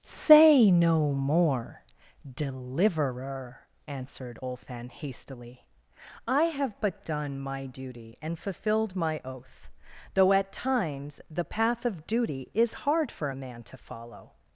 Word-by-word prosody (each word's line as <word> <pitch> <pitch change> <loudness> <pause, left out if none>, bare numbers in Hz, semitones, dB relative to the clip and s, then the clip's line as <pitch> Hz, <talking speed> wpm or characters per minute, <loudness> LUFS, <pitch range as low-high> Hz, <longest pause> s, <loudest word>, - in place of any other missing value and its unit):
"Say 305 -8 +8
no 165 -4 +3
more, 140 -2 0 0.4
Deliverer," 135 - -3 0.2
answered 130 -4 -7
Olfan 125 -1 -8
hastily; 125 -2 -10 0.6
"I 270 +6 +2
have 280 -9 -2
but 205 -5 -3
done 150 -3 -4
my 135 0 -6
duty 125 -3 -11
and 160 +1 -5
fulfilled 215 +1 -2
my 160 -3 -1
oath, 130 -1 -13 0.4
though 190 0 +5
at 195 0 +2
times 155 - -2
the 175 +2 -3
path 230 +5 -1
of 190 -10 -4
duty 215 - -2
is 230 +6 0
hard 305 -3 +1
for 145 -3 -4
a 135 - -5
man 125 -3 -10
to - - -13
follow." 115 +1 -14
150 Hz, 130 wpm, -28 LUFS, 130-205 Hz, 0.6 s, Say